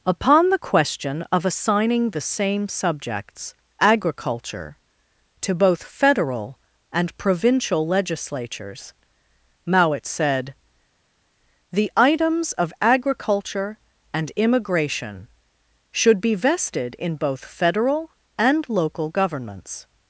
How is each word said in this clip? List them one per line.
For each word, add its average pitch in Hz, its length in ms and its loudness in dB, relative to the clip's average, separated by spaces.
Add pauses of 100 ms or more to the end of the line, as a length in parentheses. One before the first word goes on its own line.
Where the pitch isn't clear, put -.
Upon 294 460 4
the 381 80 4
question 151 720 -2
of 180 140 2
assigning 226 640 0
the 170 120 -4
same 202 460 -2
subjects, - 840 -6 (260)
agriculture, 143 960 0 (640)
to 190 120 -2
both 180 300 4
federal 135 760 0 (360)
and 175 240 -2
provincial 196 680 2
legislatures, 147 1080 -6 (720)
Mowat 170 400 2
said: 135 500 -2 (1160)
The 208 260 0
items 320 580 2
of 170 260 -2
agriculture 214 1000 0 (340)
and 156 220 -4
immigration 170 960 -2 (640)
should 220 280 4
be 226 140 2
vested 175 640 -2
in 165 160 -4
both 139 300 -4
federal 240 680 -2 (260)
and 285 320 2
local 165 420 -2
governments. 131 760 -6 (220)